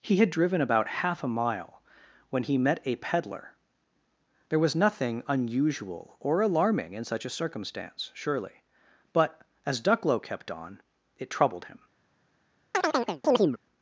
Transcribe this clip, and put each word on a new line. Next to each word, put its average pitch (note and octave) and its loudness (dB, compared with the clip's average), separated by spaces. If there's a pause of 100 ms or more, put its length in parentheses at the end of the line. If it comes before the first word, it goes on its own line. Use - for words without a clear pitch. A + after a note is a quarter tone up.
He G3 2
had G3+ 4
driven F3 2
about A2+ 2
half F3+ -2
a D3 -2
mile, A#2 -2 (480)
when B2+ 0
he C3+ 0
met C3+ 2
a B2 0
peddler. - -6 (920)
There D#3+ 0
was D#3+ 2
nothing C3+ 0
unusual B2 -2
or D#3 0
alarming F3 2
in A2 -8
such A2+ -6
a B2+ -6
circumstance, G#2+ -8
surely; C3 -6 (500)
but, D#3+ 2 (240)
as C3+ -2
Ducklow D#3+ 2
kept - -10
on, E2+ -12 (380)
it C3 -10
troubled A2+ 2
him. - -20 (2000)